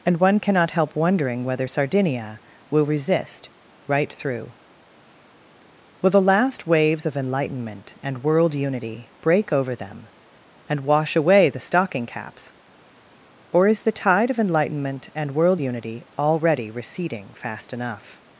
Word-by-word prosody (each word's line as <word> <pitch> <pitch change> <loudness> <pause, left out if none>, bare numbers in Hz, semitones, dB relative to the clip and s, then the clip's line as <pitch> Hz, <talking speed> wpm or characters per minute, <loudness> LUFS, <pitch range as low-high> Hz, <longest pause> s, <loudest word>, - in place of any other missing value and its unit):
And 175 0 +3
one 190 +4 +5
cannot 180 -5 +2
help 155 -4 -1
wondering 150 -7 0
whether 130 0 -3
Sardinia 130 - -1 0.3
will 150 0 +3
resist 150 -2 -1 0.4
right 140 +1 0
through. 125 -6 -7 1.5
Will 190 - +5
the 200 +1 +6
last 195 +7 +3
waves 160 0 +3
of 150 -3 -3
enlightenment 130 -6 -5
and 135 -2 -7
world 160 +1 +3
unity 120 -5 -5
break 185 +5 +2
over 130 -3 0
them 105 +1 -14 0.6
and 150 -2 -2
wash 150 +3 +2
away 185 +5 +6
the - - -10
stocking 175 -9 +1
caps? 115 - -7 1.0
Or 180 +3 +5
is 215 0 +3
the 220 - +1
tide 210 +3 +3
of 260 - -3
enlightenment 150 -8 -1
and 150 -2 -5
world 170 +3 +3
unity 120 -3 -6
already 150 -5 +1
receding 120 - -3
fast 110 -1 -7
enough? 120 -3 -9
150 Hz, 135 wpm, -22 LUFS, 130-175 Hz, 1.5 s, the